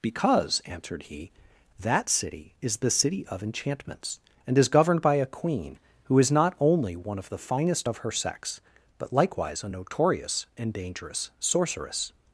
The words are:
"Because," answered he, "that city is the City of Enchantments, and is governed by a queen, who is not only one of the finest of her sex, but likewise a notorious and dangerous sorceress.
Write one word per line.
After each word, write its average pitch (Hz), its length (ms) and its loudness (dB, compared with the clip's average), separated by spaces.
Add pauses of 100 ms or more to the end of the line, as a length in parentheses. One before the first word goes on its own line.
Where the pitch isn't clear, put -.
"Because," - 640 2
answered 85 380 -10
he, 73 280 -14 (480)
"that 117 300 0
city - 520 -4
is 123 160 -2
the 127 140 0
City 185 360 0
of 92 160 -6
Enchantments, - 760 -8 (280)
and 127 100 4
is 135 120 8
governed 160 320 6
by 143 140 4
a 139 120 2
queen, 92 520 -6 (260)
who 131 140 6
is 131 120 6
not 156 300 4
only 143 360 4
one 101 220 -6
of 92 100 -12
the 95 100 -8
finest 156 500 -2
of 113 120 -2
her 113 120 -4
sex, - 500 -6 (380)
but - 140 -8
likewise 123 500 0
a 104 60 -8
notorious 95 760 -2 (120)
and 113 160 -4
dangerous - 680 -10
sorceress. - 760 -2 (200)